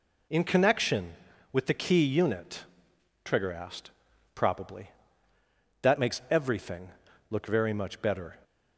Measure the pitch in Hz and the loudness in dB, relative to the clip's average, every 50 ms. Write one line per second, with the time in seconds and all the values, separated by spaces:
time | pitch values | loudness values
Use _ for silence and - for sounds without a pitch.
0 | _ _ _ _ _ _ 151 160 170 - - 185 185 202 226 - - - 139 104 | _ _ _ _ _ _ -2 0 0 2 2 4 4 4 2 2 0 -2 -2 -2
1 | 90 85 85 - - - - _ _ _ - 131 - - - - - - 185 175 | -2 -6 -14 -18 -20 -20 -20 _ _ _ -2 -2 0 0 -4 -4 0 2 4 4
2 | 151 139 131 160 180 147 98 90 - - - - - - _ _ _ _ _ _ | 4 4 2 2 2 2 0 -4 -8 -14 -14 -16 -16 -18 _ _ _ _ _ _
3 | _ _ _ _ _ - - 110 95 92 87 85 87 87 - - - - _ _ | _ _ _ _ _ 0 0 0 0 -2 -6 -8 -12 -12 -12 -16 -16 -18 _ _
4 | _ _ _ _ _ _ _ - 120 98 90 - 92 - 98 98 101 - _ _ | _ _ _ _ _ _ _ 2 2 2 2 0 -8 -12 -12 -14 -14 -16 _ _
5 | _ _ _ _ _ _ _ _ _ _ _ _ _ _ _ _ - - 143 147 | _ _ _ _ _ _ _ _ _ _ _ _ _ _ _ _ 2 2 4 4
6 | 127 120 - - - - 160 165 139 131 117 95 - - 90 85 92 90 - _ | 0 -2 -2 -6 -2 0 0 2 2 0 -2 -2 -4 -10 -12 -12 -12 -18 -20 _
7 | _ _ - _ _ _ 110 104 - - 104 113 110 110 107 104 98 87 - - | _ _ -20 _ _ _ -6 -6 -2 0 0 2 2 0 -2 -4 -4 -6 -6 -2
8 | - 107 98 95 87 82 - - _ _ _ _ _ _ _ | -2 -2 -2 -2 -6 -14 -16 -20 _ _ _ _ _ _ _